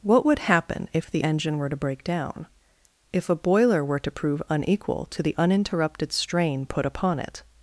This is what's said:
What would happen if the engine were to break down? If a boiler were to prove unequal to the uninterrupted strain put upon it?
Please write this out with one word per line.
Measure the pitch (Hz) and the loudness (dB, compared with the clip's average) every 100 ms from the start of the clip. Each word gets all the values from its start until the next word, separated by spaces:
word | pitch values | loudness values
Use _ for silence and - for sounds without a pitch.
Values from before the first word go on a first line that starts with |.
What | 208 247 | 4 4
would | 294 294 | 6 2
happen | - 170 - - - | 2 0 0 -8 -4
if | 160 - | -4 -2
the | 165 | -2
engine | 156 156 156 151 | 0 0 0 -2
were | 143 | -4
to | 135 | -4
break | 139 135 | -4 -4
down? | - 170 135 - - _ _ _ _ _ _ | -4 -4 -4 -8 -14 _ _ _ _ _ _
If | 185 - | -4 0
a | |
boiler | 165 180 202 240 180 | 0 2 4 4 4
were | 143 143 | 0 -2
to | - | -4
prove | - 151 143 - | -4 -2 -2 -2
unequal | 151 - 202 - - - | -2 2 0 0 -6 -6
to | - | -4
the | 156 - | -2 2
uninterrupted | 170 196 202 170 156 - 151 | 2 2 0 0 -2 -2 -4
strain | - - 175 165 135 | -4 -2 0 0 -2
put | 135 - | -4 -2
upon | 139 - 185 147 | -2 -2 -2 -2
it? | - - - _ | -6 -12 -20 _